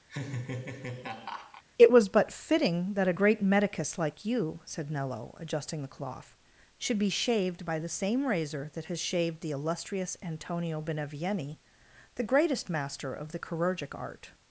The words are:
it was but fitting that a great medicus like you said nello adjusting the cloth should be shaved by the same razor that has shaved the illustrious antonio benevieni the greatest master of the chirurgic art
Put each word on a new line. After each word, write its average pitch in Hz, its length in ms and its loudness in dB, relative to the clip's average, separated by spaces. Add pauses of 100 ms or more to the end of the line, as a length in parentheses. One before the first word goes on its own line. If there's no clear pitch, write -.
(1800)
it 233 140 12
was 233 180 10
but 196 240 4
fitting 196 640 0
that 190 140 2
a 180 60 4
great 202 300 4
medicus 196 560 2
like 156 280 -4
you 170 400 -2
said 147 260 -8
nello 131 480 -6
adjusting 156 420 -6
the 135 60 -8
cloth - 480 -12 (420)
should 233 200 0
be 202 120 2
shaved 185 540 0
by 165 160 -2
the 165 80 -6
same 233 380 -2
razor 156 480 -2
that 160 120 -8
has 170 140 -6
shaved 170 400 0
the 156 120 -6
illustrious 170 720 -4
antonio 165 600 -6
benevieni 151 760 -4 (560)
the 247 80 -2
greatest 277 460 2
master 139 440 -4
of 151 180 -8
the - 80 -6
chirurgic 170 560 -2
art - 360 -10 (180)